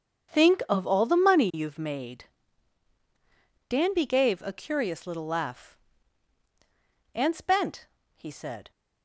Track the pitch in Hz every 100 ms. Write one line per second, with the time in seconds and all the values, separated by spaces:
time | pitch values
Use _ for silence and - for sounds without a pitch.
0 | _ _ _ 302 330 370 - 196 180 190
1 | 233 349 381 359 202 160 156 156 156 143
2 | 123 127 - _ _ _ _ _ _ _
3 | _ _ _ _ _ _ _ 254 359 359
4 | 277 262 262 185 - - - 302 208 160
5 | - 165 156 165 139 123 - _ _ _
6 | _ _ _ _ _ _ _ _ _ _
7 | _ - 294 330 - 392 233 - - _
8 | _ _ 156 - 147 110 - _ _ _